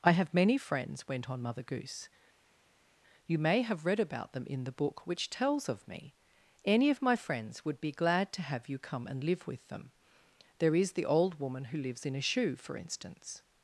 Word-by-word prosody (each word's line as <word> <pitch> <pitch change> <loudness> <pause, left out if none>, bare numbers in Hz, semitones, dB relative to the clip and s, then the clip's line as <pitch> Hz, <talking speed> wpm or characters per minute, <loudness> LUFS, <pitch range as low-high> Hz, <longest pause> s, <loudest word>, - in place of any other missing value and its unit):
"I 175 - +10
have 175 -2 +2
many 190 +9 +7
friends," 140 - -4
went 130 -1 -5
on 130 -1 -5
Mother 120 +1 -5
Goose. 125 - -8 1.2
"You 165 -1 +1
may 165 +11 +5
have 215 -9 -3
read 200 +5 +3
about 180 -6 -3
them 130 -2 -6
in 130 -2 -5
the 130 - -6
book 145 +2 -3
which 175 0 -2
tells 275 +1 +1
of - - -4
me. - - -14 0.5
Any 235 +8 +7
of 275 -1 0
my 250 -1 +6
friends 115 - -5
would 150 -2 -3
be 155 -1 -3
glad 175 +5 +3
to 185 - -4
have 130 -6 -5
you 135 -1 -5
come 130 -3 -7
and 135 0 -6
live 175 +2 0
with 125 - -9
them. - - -12 0.7
There 160 -1 +5
is 185 +1 +4
the 180 - -1
Old 170 +2 +4
Woman 135 -1 -5
Who 150 +6 -5
Lives 130 -1 -5
in 135 -2 -3
a - - -3
Shoe, 240 - +2
for - - -10
instance." - - -9
160 Hz, 210 wpm, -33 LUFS, 135-190 Hz, 1.2 s, I